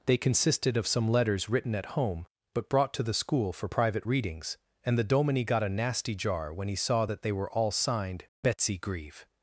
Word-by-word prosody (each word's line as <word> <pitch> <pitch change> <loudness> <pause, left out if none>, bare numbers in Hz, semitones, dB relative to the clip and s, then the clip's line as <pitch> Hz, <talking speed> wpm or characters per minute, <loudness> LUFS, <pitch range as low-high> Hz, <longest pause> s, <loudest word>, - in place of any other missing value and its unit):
They 130 -2 +5
consisted 130 0 +3
of 115 - 0
some 115 -2 +2
letters 110 -5 +2
written 120 -2 0
at 100 - -7
home 95 - -1 0.3
but - - -3
brought 135 0 +3
to 135 - -1
the 115 -2 -2
school 105 - 0
for - - -7
private 115 -1 0
readings, 105 -10 -2 0.3
and 120 -1 +2
the 115 - +3
Dominie 135 +2 +3
got 110 -1 +1
a 100 - -1
nasty 115 +2 -1
jar 85 -5 -3
when 100 +3 -6
he 100 - -3
saw 115 +3 +2
that 110 -1 -5
they 110 - -1
were 100 0 -3
all 110 -2 0
signed 100 -7 -1 0.2
"Betsy 100 -3 +2
Grieve." 85 -6 -8
110 Hz, 210 wpm, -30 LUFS, 100-125 Hz, 0.3 s, They